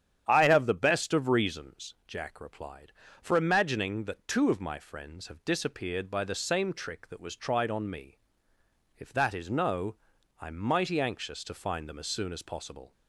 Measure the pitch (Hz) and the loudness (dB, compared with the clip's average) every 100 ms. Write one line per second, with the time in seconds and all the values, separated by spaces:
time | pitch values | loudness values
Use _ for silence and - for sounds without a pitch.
0 | _ _ - 139 151 156 120 90 143 165 | _ _ 4 6 8 8 6 4 4 2
1 | - 160 127 123 101 80 69 - - - | 2 2 4 4 4 -2 -14 -16 -16 -16
2 | _ 87 71 - 73 - 73 69 71 _ | _ -8 -8 -10 -16 -12 -14 -14 -20 _
3 | - - - 170 165 185 180 120 95 107 | -20 -20 0 2 6 4 4 0 0 -2
4 | 101 90 - 226 285 113 87 73 - 76 | -4 -8 -2 2 4 2 -2 -8 -10 -14
5 | 71 80 - 80 - 170 - - 92 90 | -12 -14 -14 -8 -2 -2 -2 -4 -4 -4
6 | 95 101 98 95 - 180 196 - - 82 | -2 -4 -2 -4 0 0 0 -4 -8 -10
7 | - - 87 - - 120 117 107 104 80 | -14 -12 -12 -8 -2 0 2 -2 -4 -6
8 | 67 _ _ _ _ _ _ _ _ _ | -12 _ _ _ _ _ _ _ _ _
9 | 80 127 131 95 82 131 175 92 98 - | -6 0 0 -2 -4 -2 0 0 -4 -8
10 | _ _ _ _ 82 80 107 170 180 165 | _ _ _ _ -12 -6 0 0 2 0
11 | 131 - - - - - 98 85 78 73 | -2 -4 -10 -10 -12 -8 -4 -4 -6 -10
12 | - - 95 85 - 82 - 69 65 _ | -6 -4 -4 -6 -8 -10 -10 -16 -18 _